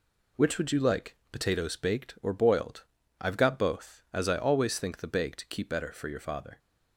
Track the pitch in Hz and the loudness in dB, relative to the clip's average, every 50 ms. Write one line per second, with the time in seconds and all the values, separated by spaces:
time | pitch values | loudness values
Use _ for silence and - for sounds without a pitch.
0 | _ _ _ _ _ _ _ - 139 156 - - 160 143 143 143 135 127 95 90 | _ _ _ _ _ _ _ 2 2 2 4 -2 -2 0 0 2 4 2 2 2
1 | - - _ _ _ _ - - - 98 92 90 82 80 - - - 92 104 127 | -2 -10 _ _ _ _ -8 -2 0 0 0 0 -2 -4 -4 -2 0 0 0 0
2 | - - - - - 98 98 98 113 117 104 80 - - - - - _ _ _ | -4 -10 -16 -6 -4 -4 0 4 6 6 6 4 0 -6 -12 -20 -20 _ _ _
3 | _ _ _ _ 85 95 95 - 127 127 135 - 104 87 - - - - - - | _ _ _ _ -4 -4 2 4 2 2 4 2 0 0 0 -2 -8 -20 -20 -20
4 | _ _ - 92 92 95 90 - - 135 143 135 123 113 - - - 92 85 - | _ _ -4 -2 0 0 0 2 2 2 4 4 2 0 0 -4 -4 -6 -6 -8
5 | - 87 - 92 82 69 - - - _ - - - - 82 82 73 71 - - | -8 -2 -2 -2 -2 -2 -6 -12 -14 _ -8 -8 -6 -4 -4 -4 -4 -6 -10 -10
6 | - 76 73 73 - 80 76 71 71 - - _ _ _ _ _ _ _ _ | -8 -8 -8 -8 -8 -6 -8 -8 -8 -12 -20 _ _ _ _ _ _ _ _